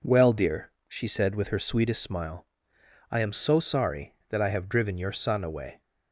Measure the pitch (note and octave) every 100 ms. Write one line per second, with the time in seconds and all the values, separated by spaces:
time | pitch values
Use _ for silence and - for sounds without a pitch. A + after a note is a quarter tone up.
0 | - B2 B2+ G#2+ F2 D#2 - _ _ -
1 | A2 - G2 G#2 G2 G2 - A#2 A2+ A2+
2 | - F2+ D#2+ F2 _ _ _ _ _ -
3 | _ A#2 G#2+ - - D#3+ - C#3+ G#2 D2
4 | C#2+ _ _ G#2+ G2+ G2 F#2 A#2+ G#2 F2+
5 | F#2 - - G#2 E2+ D#2 B1+ - _ _
6 | _